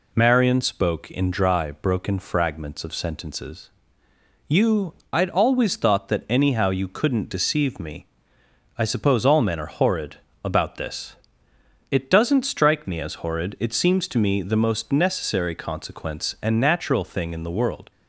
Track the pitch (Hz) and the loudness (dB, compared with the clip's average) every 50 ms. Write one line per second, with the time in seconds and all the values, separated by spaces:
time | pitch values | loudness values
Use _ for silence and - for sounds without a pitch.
0 | _ _ _ 117 117 120 123 127 127 127 127 127 123 - - _ 98 87 82 80 | _ _ _ 4 4 6 6 6 4 4 2 2 0 -4 -2 _ 0 0 0 -2
1 | - - - - 95 92 92 - 95 92 90 87 80 76 73 _ - 98 92 90 | -8 -12 -4 -2 -2 -2 0 2 2 2 2 2 0 -4 -8 _ -2 0 0 0
2 | - - 98 92 - - - 90 85 82 76 78 76 73 73 - - 82 - - | 0 -4 -4 -4 -4 -2 0 0 0 0 -2 -6 -10 -10 -8 -10 -10 -10 -8 -6
3 | - 85 78 - - 78 - - - 67 80 - - _ _ _ _ _ _ _ | -6 -6 -6 -6 -10 -10 -10 -10 -10 -12 -12 -14 -20 _ _ _ _ _ _ _
4 | _ _ _ _ _ _ _ _ _ _ 147 185 220 226 220 214 190 165 - _ | _ _ _ _ _ _ _ _ _ _ 2 2 4 4 2 0 0 -4 -8 _
5 | _ _ - 151 190 180 - 180 214 262 262 247 240 196 - - - 110 101 98 | _ _ -2 -2 -2 0 2 2 2 4 4 2 2 0 0 0 2 2 2 2
6 | - - 107 98 - - 123 131 143 143 127 113 104 95 95 95 95 92 - - | 2 0 -2 -2 0 0 2 2 4 2 2 2 2 2 2 0 -4 -6 -4 -2
7 | - 151 127 113 87 - - 90 - - - 151 147 135 - - 82 78 76 78 | -2 0 0 0 -2 -2 -4 -4 -4 -2 0 0 -2 -2 -4 -6 -10 -10 -10 -12
8 | - _ _ _ _ _ _ _ _ _ _ _ _ _ _ - 117 - - 110 | -16 _ _ _ _ _ _ _ _ _ _ _ _ _ _ -4 -2 -2 -2 0
9 | - 147 131 113 101 131 151 156 123 95 85 80 76 - - - 139 117 92 82 | 2 4 2 4 4 4 4 4 4 2 0 -2 -6 -10 0 0 2 2 2 0
10 | 76 76 - - _ _ _ _ - 98 92 95 82 76 - - 69 - - - | -4 -8 -12 -20 _ _ _ _ -8 0 0 2 0 0 -4 -8 -8 -8 -8 -10
11 | - - - _ _ _ _ _ _ _ _ _ _ _ _ _ _ _ - 135 | -12 -14 -18 _ _ _ _ _ _ _ _ _ _ _ _ _ _ _ -2 -2
12 | - - 180 202 240 226 285 269 - - - - 151 147 156 - - - 87 82 | 2 4 4 4 4 4 2 0 0 -2 -2 2 2 2 2 0 -4 -6 -4 -4
13 | 73 78 - - - 82 82 82 85 98 107 _ 110 110 - - - 180 185 190 | -4 -6 -8 -6 -4 -4 -2 -2 -2 -4 -4 _ -6 -4 -2 0 2 2 2 2
14 | - - - 120 107 101 98 101 82 98 110 110 113 113 110 - - _ 139 143 | -2 0 0 2 2 2 2 0 0 0 0 2 2 2 0 -2 -2 _ 0 2
15 | 170 185 - - - - - 95 87 87 85 - - - 80 76 - - - - | 2 0 -2 -4 -6 -2 -2 0 0 -2 -4 -6 -6 -6 -6 -6 -8 -14 -14 -8
16 | - 82 78 78 - - - _ - 110 113 110 127 147 170 170 - - 135 104 | -6 -6 -6 -4 -6 -8 -8 _ -2 0 0 2 2 2 0 -2 -2 0 0 0
17 | 90 - - 95 85 82 85 82 82 85 87 101 123 110 80 - - - _ _ | 0 -2 -4 -4 -4 -4 -6 -6 -6 -4 -2 -2 -2 -2 -4 -6 -14 -20 _ _
18 | _ | _